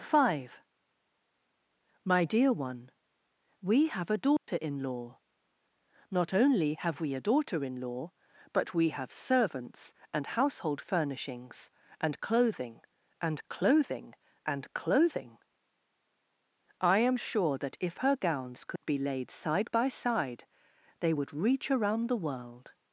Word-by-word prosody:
Five 205 - +2 1.4
My 180 -2 +4
Dear 240 - +4
One, 125 - -5 0.7
We 225 - +5
have 180 - -5
a 215 - +3
daughter 280 -8 +2
in 145 -4 -5
law. 125 -2 -6 0.9
Not 180 -1 0
only 195 - +5
have 160 -1 -3
we 150 -4 -2
a 130 - -4
daughter 220 - +2
in 130 -2 -5
law, 125 +6 -6 0.4
but - - 0
we 165 -1 +4
have 135 -4 -7
servants 165 - 0 0.2
and 150 -2 -3
household 230 - 0
furnishings 135 -7 -4 0.3
and 155 -2 -1
clothing 220 - +1 0.4
and 160 -3 -3
clothing 295 +1 +2 0.3
and - - -4
clothing. 335 0 +2 1.4
I 185 +1 +6
am 250 +3 +4
sure 185 - 0
that 140 -2 -5
if 175 -2 -3
her 275 +2 +3
gowns 135 - -3
could - - -9
be 145 - 0
laid 135 -2 -3
side 180 +8 -1
by 230 +2 +3
side, 225 - -2 0.5
they 165 -1 +2
would 145 -3 -2
reach 230 - +1
around 230 -3 +2
the 240 -6 -1
world. 125 -4 -7
165 Hz, 130 wpm, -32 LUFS, -, 1.4 s, I